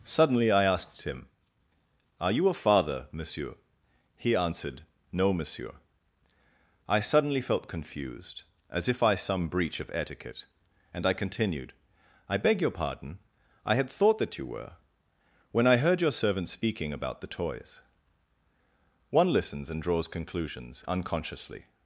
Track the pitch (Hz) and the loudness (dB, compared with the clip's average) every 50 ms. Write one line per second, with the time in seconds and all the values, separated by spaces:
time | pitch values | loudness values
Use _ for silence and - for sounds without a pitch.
0 | - - - - 160 147 127 117 117 110 101 98 98 95 92 87 - - - - | -6 -2 4 4 6 6 6 4 6 6 6 8 6 6 4 2 -2 -10 -14 -8
1 | - - 67 64 - - _ _ _ _ _ _ _ _ _ _ _ _ _ _ | -8 -8 -8 -8 -12 -20 _ _ _ _ _ _ _ _ _ _ _ _ _ _
2 | _ _ _ _ 85 92 104 139 180 190 170 - - 107 104 98 80 76 69 65 | _ _ _ _ 0 0 2 4 2 2 2 4 4 6 6 8 6 4 -4 -6
3 | 69 - - 80 78 - - 78 71 62 - _ _ _ _ _ _ _ _ _ | -8 -10 -10 -8 -8 -8 -6 -6 -8 -8 -10 _ _ _ _ _ _ _ _ _
4 | _ _ _ _ - 120 113 92 90 85 82 - - 76 65 71 78 _ _ _ | _ _ _ _ 0 2 2 4 2 0 -2 -2 -6 -8 -10 -10 -18 _ _ _
5 | _ _ - 90 95 98 95 85 76 - - - 62 55 - - _ _ _ _ | _ _ 0 2 2 2 2 0 -2 -6 -8 -8 -10 -12 -14 -18 _ _ _ _
6 | _ _ _ _ _ _ _ _ _ _ _ _ _ _ _ _ _ - 104 107 | _ _ _ _ _ _ _ _ _ _ _ _ _ _ _ _ _ 0 0 2
7 | 107 - - 151 143 147 139 135 117 - 113 95 - - - 82 76 - - 73 | 2 4 4 4 4 4 -2 -2 0 0 -2 -2 -2 -6 -8 -8 -8 -8 -10 -8
8 | 69 65 60 58 - - - - - _ _ _ _ _ - 87 92 123 123 - | -8 -8 -10 -12 -14 -14 -16 -16 -18 _ _ _ _ _ -6 -2 0 0 0 2
9 | 120 110 101 95 - - 95 92 87 78 - 92 87 76 - - - - - 82 | 2 2 4 2 0 -2 0 -2 -2 -2 0 -2 -2 -2 -4 -8 -10 -6 -6 -6
10 | 76 - 71 - - - - - - _ _ _ _ _ _ _ _ _ - 87 | -6 -6 -8 -10 -12 -14 -14 -14 -18 _ _ _ _ _ _ _ _ _ -8 0
11 | 82 95 95 - 104 90 - - 110 98 82 69 64 - - _ _ _ _ _ | 0 0 0 0 -2 -6 -2 -2 0 0 0 -4 -8 -12 -18 _ _ _ _ _
12 | _ _ _ _ _ - 98 101 - 208 220 175 175 127 - 87 78 69 65 - | _ _ _ _ _ -4 -4 2 2 2 2 2 0 -2 -2 -2 -4 -4 -4 -8
13 | - 69 90 - _ _ _ _ _ _ _ _ _ 101 110 123 135 127 - - | -10 -12 -12 -14 _ _ _ _ _ _ _ _ _ 0 0 0 0 -4 -2 2
14 | 202 214 220 214 110 - - - 67 60 58 55 57 - - _ _ _ _ _ | 4 4 4 2 -2 -6 -4 -10 -10 -10 -10 -10 -12 -12 -16 _ _ _ _ _
15 | _ _ _ _ _ _ _ _ _ _ - 117 120 127 123 120 135 170 185 170 | _ _ _ _ _ _ _ _ _ _ 0 2 4 6 4 4 4 2 2 2
16 | 175 151 - - - 104 95 95 87 - - - - 113 - - 80 73 73 64 | 2 0 0 2 0 0 0 0 -4 -6 -6 -2 -2 -2 -2 -2 -6 -6 -4 -4
17 | 69 65 58 - - - - - 87 80 62 55 - - - - _ _ _ _ | -6 -6 -6 -8 -12 -12 -6 -4 -4 -4 -4 -8 -12 -16 -18 -20 _ _ _ _
18 | _ _ _ _ _ _ _ _ _ _ _ _ _ _ _ _ _ _ _ _ | _ _ _ _ _ _ _ _ _ _ _ _ _ _ _ _ _ _ _ _
19 | _ _ - 151 180 185 143 95 85 - - 71 69 73 80 80 80 87 85 82 | _ _ 2 4 4 4 2 2 0 0 -8 -8 -8 -6 -6 -4 0 0 0 0
20 | 80 - - 87 80 - - 87 82 73 - - 62 60 - - - - 90 92 | 0 -2 -6 -8 -8 -6 -4 -4 -4 -4 -8 -12 -14 -14 -14 -12 -6 -4 -4 -4
21 | 87 - 87 80 76 - - - - - - 50 - _ _ _ _ | -2 -2 -4 -4 -4 -6 -10 -10 -12 -12 -14 -16 -16 _ _ _ _